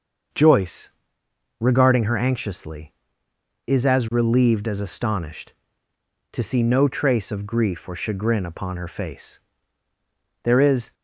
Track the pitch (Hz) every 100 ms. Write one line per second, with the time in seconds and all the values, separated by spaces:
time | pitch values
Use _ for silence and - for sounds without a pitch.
0 | _ _ _ - 156 123 92 - - _
1 | _ _ _ _ _ _ 117 123 131 123
2 | 110 113 123 127 107 90 80 76 76 _
3 | _ _ _ _ _ _ - 135 131 131
4 | 113 120 117 123 123 110 107 101 101 -
5 | 117 101 78 - - _ _ _ _ _
6 | _ _ _ - 117 127 117 127 143 -
7 | 143 120 - 101 101 117 110 87 - 87
8 | - 95 110 110 90 - 92 90 87 -
9 | 87 - - - _ _ _ _ _ _
10 | _ _ _ _ 120 123 143 131 - _